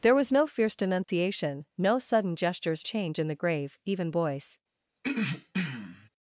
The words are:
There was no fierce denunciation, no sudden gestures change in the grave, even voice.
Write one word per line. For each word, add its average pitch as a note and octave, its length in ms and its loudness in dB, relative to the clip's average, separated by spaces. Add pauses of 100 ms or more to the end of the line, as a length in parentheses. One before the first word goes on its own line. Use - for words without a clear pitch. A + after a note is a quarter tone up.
There A#3 140 6
was C#4 160 4
no C#4+ 160 6
fierce A3 280 0
denunciation, F#3 880 -2 (120)
no G3+ 220 4
sudden G3+ 360 2
gestures E3+ 520 -2
change F3+ 360 -4
in D#3 120 0
the D3 120 -6
grave, D3+ 440 -2
even F#3 260 -2
voice. D3+ 480 -2 (1700)